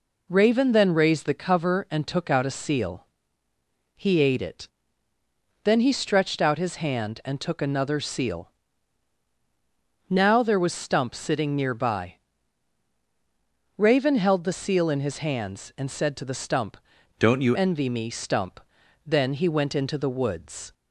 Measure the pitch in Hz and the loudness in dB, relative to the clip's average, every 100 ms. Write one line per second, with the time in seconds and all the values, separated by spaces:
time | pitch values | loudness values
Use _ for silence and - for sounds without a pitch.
0 | _ _ _ 180 220 240 269 220 196 160 | _ _ _ 4 4 4 4 4 4 4
1 | 156 156 - 139 - 180 175 180 - 156 | 4 2 -2 -4 0 0 2 -2 -2 -4
2 | 143 180 - 135 131 - - 139 92 87 | -2 -4 0 0 0 -6 -2 -2 -2 -8
3 | _ _ _ _ _ _ _ _ _ _ | _ _ _ _ _ _ _ _ _ _
4 | 202 170 139 127 90 - - _ _ _ | 0 2 2 0 -6 -10 -20 _ _ _
5 | _ _ _ _ _ _ 208 233 254 - | _ _ _ _ _ _ 2 4 4 0
6 | - 196 190 - 160 147 180 - 160 123 | 2 0 0 0 0 0 -4 -4 -4 -2
7 | 107 113 - 139 - 160 143 139 135 147 | -4 -8 -8 -6 -6 -4 -2 -2 -2 -4
8 | - - 123 85 87 _ _ _ _ _ | -4 -4 -4 -4 -12 _ _ _ _ _
9 | _ _ _ _ _ _ _ _ _ _ | _ _ _ _ _ _ _ _ _ _
10 | _ 185 196 226 226 196 175 - - 165 | _ 2 4 4 2 2 0 -4 -2 0
11 | 120 - - 151 147 143 135 117 123 101 | 0 -6 -4 -2 0 -2 -2 -2 -2 -2
12 | 90 _ _ _ _ _ _ _ _ _ | -6 _ _ _ _ _ _ _ _ _
13 | _ _ _ _ _ _ _ - 208 262 | _ _ _ _ _ _ _ 2 4 4
14 | 285 269 190 190 175 170 - 185 165 143 | 4 2 2 2 0 -6 0 0 2 0
15 | 143 - 151 127 101 98 - - 135 - | -2 -4 -4 -4 -4 -8 -16 -10 -10 -4
16 | 151 131 131 127 - 143 101 - _ _ | -4 -4 -8 -8 -4 -4 -4 -10 _ _
17 | _ _ 110 131 127 120 190 156 131 120 | _ _ 2 4 2 2 0 0 -2 -4
18 | 113 - - 117 92 - _ _ _ _ | -6 -10 -2 -2 -2 -10 _ _ _ _
19 | 147 151 131 139 175 151 143 151 135 147 | -2 0 0 0 0 0 -2 -2 -4 -2
20 | 139 127 120 85 - - - _ _ | -4 -2 -4 -4 -12 -18 -18 _ _